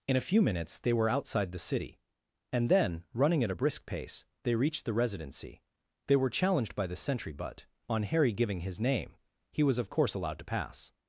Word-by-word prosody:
In 135 - +3
a 130 - +3
few 210 - +4
minutes 85 - +1
they 120 - +1
were 110 -1 +3
outside 110 -7 +1
the 90 - -7
city; - - 0 0.5
and 120 -1 +1
then, 85 - +3
running 145 +3 +3
at 105 - 0
a - - 0
brisk - - -1
pace, - - -3 0.2
they 120 -1 +2
reached 150 +6 0
the 115 - -1
Residency. 100 - -2 0.5
They 140 - +7
were 130 -1 +2
challenged 175 - +1
by 100 - -1
the 90 0 -7
sentry 125 - -1
but, 70 - -9 0.2
on 110 -2 0
Harry 145 +1 +3
giving 100 -5 -1
his 95 +2 -5
name, 120 -4 -1 0.4
he 150 - 0
was 135 -4 +3
of 120 -5 -2
course - - +2
allowed - - -4
to - - -13
pass. - - -4
120 Hz, 210 wpm, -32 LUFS, 100-135 Hz, 0.5 s, They